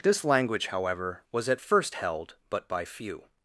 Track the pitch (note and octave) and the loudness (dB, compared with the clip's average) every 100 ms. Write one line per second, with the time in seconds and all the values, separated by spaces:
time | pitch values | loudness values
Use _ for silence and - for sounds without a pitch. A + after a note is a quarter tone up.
0 | F#3+ G3+ D3+ C3+ B2 G#2 - F#2+ F#2 F2+ | 4 2 4 4 4 0 -2 -2 -2 -2
1 | F2+ F2+ _ A#2 A#2+ B2+ - G#3 - - | -4 -6 _ -4 0 -2 4 2 2 -4
2 | F#2 D#2+ E2 - _ G2+ _ F2+ F2 - | -4 -4 -8 -18 _ -6 _ -6 -6 -10
3 | A2 E2+ - _ | -10 -10 -14 _